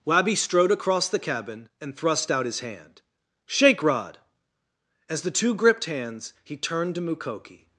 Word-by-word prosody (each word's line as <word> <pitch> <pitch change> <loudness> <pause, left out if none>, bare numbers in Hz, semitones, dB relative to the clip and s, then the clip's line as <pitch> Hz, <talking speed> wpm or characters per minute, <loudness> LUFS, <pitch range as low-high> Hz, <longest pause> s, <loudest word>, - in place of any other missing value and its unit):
Wabi 180 +7 +3
strode 180 -1 +3
across 185 -2 +1
the - - -1
cabin 115 -1 -7
and 140 -3 -11
thrust 155 +1 0
out 130 -2 0
his 120 0 -4
hand. 110 -9 -14 0.4
"Shake, 275 -1 +5
Rod!" - - -1 0.9
As 160 -1 -4
the 180 - -3
two 235 +5 +1
gripped 225 +1 +4
hands 120 -8 -8
he 150 - -12
turned 165 +4 -3
to 175 - -5
Mukoki. 160 - -8
165 Hz, 160 wpm, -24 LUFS, 130-185 Hz, 0.9 s, Shake